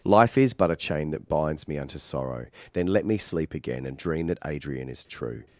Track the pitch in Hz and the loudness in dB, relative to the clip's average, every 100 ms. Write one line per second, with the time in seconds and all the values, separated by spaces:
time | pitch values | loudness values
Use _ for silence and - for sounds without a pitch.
0 | - 113 117 - 135 - 90 82 - 76 | 8 8 8 6 4 4 2 2 -2 -2
1 | 76 76 - 76 78 76 - 73 69 - | -2 -4 0 0 0 -4 -6 -6 -6 -10
2 | - 67 65 62 60 - - 90 90 98 | -8 -6 -6 -8 -10 -18 -8 -2 2 2
3 | 80 107 - 82 78 76 - 62 65 67 | 2 -2 0 -2 -2 -4 -6 -6 -6 -6
4 | 87 80 82 87 76 73 73 65 64 62 | -4 -2 -2 -2 -4 -6 -6 -8 -8 -12
5 | - - 60 57 - | -14 -10 -8 -10 -14